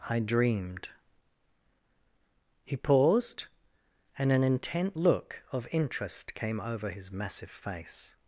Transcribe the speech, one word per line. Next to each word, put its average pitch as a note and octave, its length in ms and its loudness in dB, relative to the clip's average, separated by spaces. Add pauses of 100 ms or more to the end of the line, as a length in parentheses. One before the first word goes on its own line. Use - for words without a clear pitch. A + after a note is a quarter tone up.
"I A#2 100 2
dreamed," G#2+ 680 0 (1700)
He - 120 -4
paused, D3 720 4 (720)
and C3+ 140 2
an C3 120 6
intent E3 540 0
look D#3+ 560 0
of B2 200 -4
interest - 640 -4
came A2 260 -4
over G#2+ 300 -4
his F#2 240 -8
massive G2 380 -6
face. - 680 -10 (120)